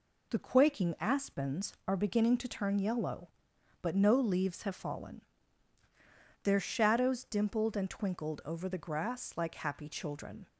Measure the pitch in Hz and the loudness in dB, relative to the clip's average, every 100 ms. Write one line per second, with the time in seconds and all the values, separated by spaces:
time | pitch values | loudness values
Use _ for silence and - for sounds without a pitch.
0 | _ _ _ 233 - 254 302 - 175 - | _ _ _ -6 4 6 6 4 -2 0
1 | 180 277 - - 139 147 - - - 196 | 0 0 -2 -4 -2 -2 -6 -8 -4 -2
2 | 202 233 226 247 240 - 202 202 196 240 | 0 2 2 2 -2 -4 0 0 0 0
3 | 156 - 175 _ _ _ _ _ 170 185 | -2 -4 -10 _ _ _ _ _ -2 4
4 | 202 262 233 185 185 - 208 180 160 - | 6 6 4 2 0 -2 -6 -6 -6 -6
5 | - - _ _ _ _ _ _ _ _ | -8 -14 _ _ _ _ _ _ _ _
6 | - - - _ - 196 - - 214 233 | -20 -20 -20 _ 2 2 0 2 4 4
7 | 254 247 - 208 208 220 220 208 190 - | 2 0 -2 0 0 0 0 -2 -4 -2
8 | 196 180 156 151 - 165 185 175 170 151 | -4 -2 -4 -4 -6 -6 -4 -6 -4 -2
9 | 196 247 - - 165 - 151 - 147 - | -2 -6 -8 -4 -4 -2 -6 -6 -10 -6
10 | 147 143 - - - | -6 -6 -10 -12 -16